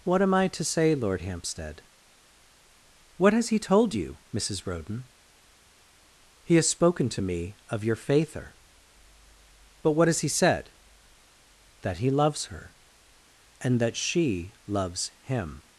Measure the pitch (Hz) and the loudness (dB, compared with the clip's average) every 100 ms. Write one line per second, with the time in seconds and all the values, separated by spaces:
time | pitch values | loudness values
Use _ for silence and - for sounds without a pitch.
0 | - 185 196 190 190 - 160 - 160 147 | 0 2 4 4 2 -2 -4 2 2 2
1 | 107 92 90 87 - - 78 73 - _ | 0 -2 -4 -8 -10 -10 -12 -14 -20 _
2 | _ _ _ _ _ _ _ _ _ _ | _ _ _ _ _ _ _ _ _ _
3 | _ - 190 226 220 214 - 196 233 117 | _ 2 4 4 0 -2 4 4 4 0
4 | 69 69 - 107 - 98 - 85 76 110 | -6 -10 -8 -6 -6 -6 -6 -8 -8 -10
5 | 127 _ _ _ _ _ _ _ _ _ | -10 _ _ _ _ _ _ _ _ _
6 | _ _ _ _ - 170 156 - 170 175 | _ _ _ _ 2 4 4 2 2 2
7 | 127 - 95 85 87 - - 113 107 113 | -2 -2 -4 -4 -6 -12 -8 -4 -2 -2
8 | - 143 160 - - - - - _ - | 2 2 2 -8 -16 -20 -20 -20 _ -20
9 | - - - - - - - - 160 151 | -20 -20 -20 -20 -20 -20 -20 -2 0 4
10 | 165 160 151 - 180 90 - _ - - | 4 4 -2 2 2 2 -4 _ -20 -20
11 | - _ _ _ _ _ - _ 107 85 | -20 _ _ _ _ _ -20 _ -8 -2
12 | 127 139 151 147 - 85 - - _ _ | 0 2 0 0 -10 -14 -18 -20 _ _
13 | _ _ _ _ _ _ 127 120 117 110 | _ _ _ _ _ _ 0 2 0 -2
14 | - 175 156 92 92 - - 101 92 87 | -2 0 0 -2 -6 -14 -4 -2 -2 -6
15 | - _ - 131 85 71 _ | -8 _ -6 -4 -4 -10 _